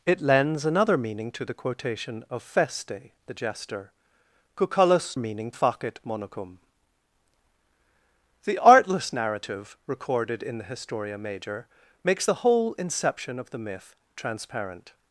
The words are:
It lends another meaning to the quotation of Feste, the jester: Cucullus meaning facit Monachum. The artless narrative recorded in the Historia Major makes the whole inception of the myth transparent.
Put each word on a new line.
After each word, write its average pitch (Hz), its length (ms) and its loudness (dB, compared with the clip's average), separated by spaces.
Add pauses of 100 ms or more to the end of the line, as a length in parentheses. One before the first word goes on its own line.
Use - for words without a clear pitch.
It 180 140 2
lends 143 460 4
another 185 320 4
meaning 110 360 -4
to - 120 -8
the 120 80 -8
quotation 120 760 -6
of 120 120 -8
Feste, 117 680 -2 (160)
the 127 80 -12
jester: 107 560 -8 (640)
Cucullus 180 640 2
meaning 110 340 -6
facit 120 520 -2
Monachum. 101 540 -8 (1900)
The 202 140 0
artless 233 560 8
narrative 107 720 -4
recorded 120 560 -2
in 117 160 -8
the 107 60 -10
Historia 104 540 -8
Major 104 500 -8 (360)
makes 185 220 0
the 202 120 2
whole 233 400 4
inception 151 640 -4
of 123 140 -10
the 135 60 -8
myth 104 380 -10 (200)
transparent. 104 800 -8 (180)